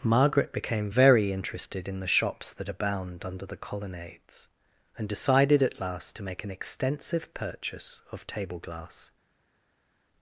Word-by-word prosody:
Margaret 135 Hz, +5 st, +4 dB
became 105 Hz, -3 st, -2 dB
very 115 Hz, -3 st, +7 dB
interested 95 Hz, 0 st, -5 dB
in 95 Hz, 0 st, -5 dB
the 95 Hz, -, -7 dB
shops -, -, +2 dB
that -, -, -9 dB
abound 95 Hz, -4 st, -4 dB
under 95 Hz, +1 st, -7 dB
the -, -, -9 dB
colonnades 95 Hz, -4 st, -10 dB, 0.5 s
and 110 Hz, -3 st, -5 dB
decided 135 Hz, +6 st, +6 dB
at 130 Hz, -, +1 dB
last 90 Hz, -1 st, -3 dB
to 105 Hz, -, -9 dB
make 95 Hz, 0 st, -7 dB
an 100 Hz, -, -6 dB
extensive 140 Hz, -, -1 dB
purchase -, -, -7 dB
of -, -, -11 dB
table 90 Hz, -4 st, -6 dB
glass. 80 Hz, +1 st, -10 dB
100 Hz, 140 wpm, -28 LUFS, 95-130 Hz, 0.5 s, very